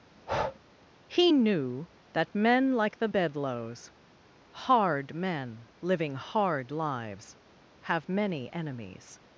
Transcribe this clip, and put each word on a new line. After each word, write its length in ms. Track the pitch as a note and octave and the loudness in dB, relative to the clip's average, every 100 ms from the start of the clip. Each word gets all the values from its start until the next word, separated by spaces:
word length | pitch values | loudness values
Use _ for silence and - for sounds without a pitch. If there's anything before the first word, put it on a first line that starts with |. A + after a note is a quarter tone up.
| - - - - - - - - - - - | -20 -20 -6 -4 -4 -6 -20 -20 -20 -20 -4
He 240 | - F4 | 4 6
knew 580 | D4 A3 F3+ C3 B2 E3+ - - | 6 6 4 0 -6 -10 -18 -6
that 240 | D#3+ E3 | -2 -2
men 400 | G3+ A3 B3 C4+ | 2 4 4 4
like 240 | B3 G#3 - | 2 0 -2
the 100 | A3 | 0
Bedloes, 840 | G3+ E3 C#3+ C#3 A#2+ A#2 A#2 - - - - - - - | 0 0 -2 -4 -4 -8 -12 -18 -20 -20 -20 -20 -20 -20
hard 680 | - - B3 F#3+ C#3+ C#3 | -10 4 4 6 0 -4
men 540 | D#3 F#3+ D#3 B2+ A2+ A#2 - | -6 -4 -4 -6 -12 -18 -10
living 320 | F3 F3+ D#3 | -2 0 -2
hard 580 | C3+ - A3 F#3+ D3 A#2+ | -6 -4 0 0 0 -4
lives, 640 | D3+ D#3 B2+ A2+ G2 - - - - - - | -4 -4 -4 -6 -12 -16 -20 -20 -20 -20 -18
have 280 | - E3+ - | -4 -4 -2
many 420 | F#3+ G#3 D#3 A#2+ | -2 -2 -4 -6
enemies. 680 | F3 D#3 B2 G2 - - - - | -8 -8 -8 -12 -16 -20 -20 -20